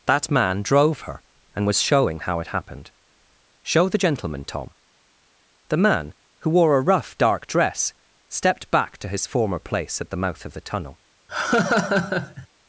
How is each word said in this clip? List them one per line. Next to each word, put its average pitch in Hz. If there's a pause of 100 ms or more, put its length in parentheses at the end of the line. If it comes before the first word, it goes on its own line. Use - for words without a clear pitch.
That 139
man 104
drove 143
her, - (320)
and 101
was 101
showing 110
how 87
it 82
happened. 76 (680)
Show 180
the 185
gentleman, 85
Tom." - (1000)
The 156
man, 127 (260)
who -
wore 160
a 131
rough 160
dark 110
dress, - (340)
stepped -
back 139
to -
his 95
former 101
place -
at -
the 87
mouth 92
of 78
the -
tunnel. 76 (1700)